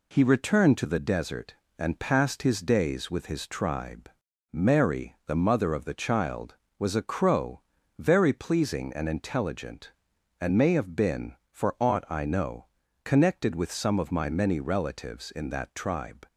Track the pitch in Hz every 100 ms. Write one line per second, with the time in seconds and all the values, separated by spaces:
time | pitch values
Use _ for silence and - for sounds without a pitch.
0 | _ - 127 131 - 208 175 117 73 80
1 | 71 92 73 64 - _ _ - 82 85
2 | - 135 135 - 135 104 90 113 78 64
3 | - 87 - 71 - - 92 67 62 58
4 | - _ _ _ _ 73 101 151 110 65
5 | - _ - 80 92 117 90 76 69 73
6 | - 113 78 60 60 _ _ _ 101 107
7 | - - 185 117 62 62 _ _ _ -
8 | 76 185 170 123 - 170 147 71 65 67
9 | 78 80 - 131 92 62 60 58 - _
10 | _ _ _ _ 87 98 151 175 92 82
11 | 101 64 58 - _ - 104 - 123 104
12 | - 80 73 92 69 60 _ _ _ _
13 | - 139 175 - 120 80 87 - 110 104
14 | 80 87 76 82 101 82 67 98 76 -
15 | 60 58 - - 71 67 64 - 101 82
16 | 58 58 -